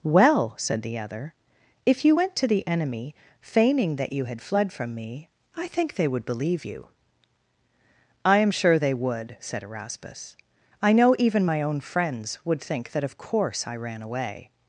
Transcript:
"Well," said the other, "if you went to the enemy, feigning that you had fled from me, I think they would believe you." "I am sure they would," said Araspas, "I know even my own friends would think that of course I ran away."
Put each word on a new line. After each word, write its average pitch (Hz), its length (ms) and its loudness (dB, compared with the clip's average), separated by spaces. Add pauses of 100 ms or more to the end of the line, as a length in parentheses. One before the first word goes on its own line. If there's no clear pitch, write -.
"Well," 175 540 4
said - 240 -4
the 113 160 -6
other, 110 360 -8 (520)
"if 254 180 2
you 302 120 6
went 349 240 0
to 262 100 0
the 214 200 0
enemy, 147 480 -2 (260)
feigning 226 560 2
that 135 160 -4
you 139 120 -2
had 117 160 -8
fled 202 300 0
from 120 240 -8
me, 113 340 -10 (280)
I 339 100 -6
think 339 280 -4
they 160 120 0
would 127 180 -2
believe 147 400 -4
you." 82 240 -12 (1400)
"I 196 140 6
am 208 140 4
sure 165 260 4
they 143 160 2
would," 117 460 -4
said 104 240 -8
Araspas, - 720 -14 (460)
"I 208 100 4
know 247 260 6
even 214 280 2
my 160 180 2
own 147 200 -2
friends 135 600 -4
would 165 180 -2
think 127 300 -8
that 143 140 -2
of - 120 -8
course 185 500 -4
I 117 100 -8
ran 113 260 -8
away." 110 480 -8 (180)